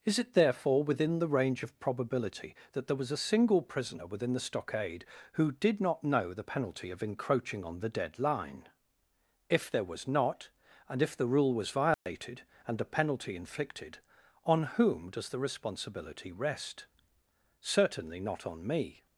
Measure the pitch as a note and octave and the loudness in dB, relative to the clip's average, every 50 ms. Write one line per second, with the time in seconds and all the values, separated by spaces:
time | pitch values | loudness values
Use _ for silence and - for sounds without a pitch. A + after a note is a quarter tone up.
0 | _ A3 G3+ A#3+ A#3+ - - F#3+ E3 C#3 B2 - - D3 C3 C#3 D3 D3 C#3+ C3 | _ 2 0 0 -2 4 6 8 8 8 6 2 2 2 4 4 4 2 2 2
1 | D#3 D#3+ E3+ E3 E3+ D#3+ C#3+ C3 C3 C3 B2+ - - - _ _ - C#3 B2+ B2 | 2 0 2 0 2 2 4 4 4 2 0 -2 -6 -10 _ _ -2 -2 -2 -2
2 | B2 A2+ C3+ B2+ A2+ F#2+ - - - - - - - _ - C#3 B2+ - C#3+ C3 | -2 -2 -2 -2 -2 -4 -6 -8 -14 -14 -16 -18 -20 _ -8 -8 -2 -2 -2 -2
3 | C3+ A#2+ D3 C3+ - - G#3+ A3 A#3+ A3 G#3 F3 - - - C#3+ B2 - - - | -2 -4 -4 -4 0 2 4 4 6 6 6 4 4 2 -4 -4 -4 -4 -8 -12
4 | F2 F2+ G2+ G2+ A#2+ B2 B2 B2 - - - A#2 - - - G#2+ G#2 F2 E2 - | -10 -10 -6 -4 -2 -2 0 -2 -2 -4 -6 -6 -4 -2 -4 -2 -2 -4 -6 -10
5 | - - - - - - - - D#3+ D3+ C3+ _ - A3 A3 G3+ F#3+ F3+ D#3+ - | -14 -16 -20 -20 -20 -6 0 2 2 2 2 _ 2 2 4 4 2 0 0 0
6 | - D3 C#3+ A#2+ F#2+ F2 F#2 G#2 G#2 - - C#3 B2+ F#2 E2 - - F2+ F2+ F2+ | 2 4 4 4 4 2 -6 -8 -8 -4 -2 -2 -2 -2 -4 -8 -8 -8 -6 -4
7 | A2 G#2+ G2+ - - - C#3 B2 - - - G#2 F2+ E2 E2+ F2+ G#2+ A2+ - G#2 | -4 -6 -4 -6 2 2 2 2 2 -2 -8 -8 -6 -8 -8 -4 -6 -4 -2 -2
8 | F2+ D#2+ - - C3 D3 D3+ A2 E2 C#2+ C#2 C2 - - _ _ _ _ _ _ | -4 -4 -4 -2 0 0 0 -2 -4 -8 -12 -16 -18 -20 _ _ _ _ _ _
9 | _ _ _ _ _ _ _ _ _ _ E3+ - - - - A#2+ G2+ F2+ E2 - | _ _ _ _ _ _ _ _ _ _ 2 2 2 0 -2 -2 -2 -2 -6 -8
10 | - C3 C3+ D3 B2 C3+ - _ - - _ _ _ _ - - - - C#3+ B2+ | -4 0 2 2 2 2 0 _ -16 -20 _ _ _ _ -20 -20 -12 -8 -2 0
11 | D3+ D#3 - - C3+ A#2+ C3 D3 C#3+ C3+ B2 A2+ G2 - - C#3 C#3+ E3 - _ | 0 -2 0 -2 0 2 4 4 4 4 2 0 -2 -2 -2 2 2 2 2 _
12 | _ F#2 E2+ - - - B2 - - _ _ - _ - A#2 G#2+ A#2 - - - | _ -10 -8 -8 -10 -12 -12 -14 -18 _ _ -12 _ -6 -4 -4 -4 -2 0 0
13 | D#3 D3+ C3+ - - - G2 F2 E2 - - - D3 - - - - - - - | 0 0 0 -4 -4 -8 -8 -8 -10 -10 -6 -6 -6 -6 -6 -12 -12 -12 -16 -20
14 | _ _ _ _ _ _ _ _ _ E3 E3 D#3+ D#3 - - - A#3+ G3+ A2 D#2+ | _ _ _ _ _ _ _ _ _ 4 4 4 4 0 4 4 4 4 4 0
15 | E2+ F#2 - A2+ G#2+ - - B2+ C3+ C3+ - - - A2 F#2+ - - A#2 G2 F#2+ | -6 -8 -8 -8 -8 -6 -4 -4 -4 -4 -4 -4 -6 -6 -6 -6 -10 -10 -10 -10
16 | D#2+ D#2 D2+ - - F#2+ F2 F#2 B2+ D3+ C3 - - - - - - _ _ _ | -12 -12 -14 -12 -12 -12 -8 -4 -4 -4 -4 -4 -10 -12 -14 -16 -20 _ _ _
17 | _ _ _ _ _ _ _ _ _ _ _ _ - - - G3+ G3+ - - - | _ _ _ _ _ _ _ _ _ _ _ _ -6 2 4 4 4 4 0 -6
18 | E2 D#2 E2+ F2+ F#2+ G#2 F2+ - - F#2 E2 E2 F2 A2 D#3 E3 A2+ D#2 - - | -10 -8 -10 -6 -6 -6 -6 -6 -8 -10 -10 -8 -4 -2 -2 -2 -2 -4 -10 -20
19 | _ _ _ | _ _ _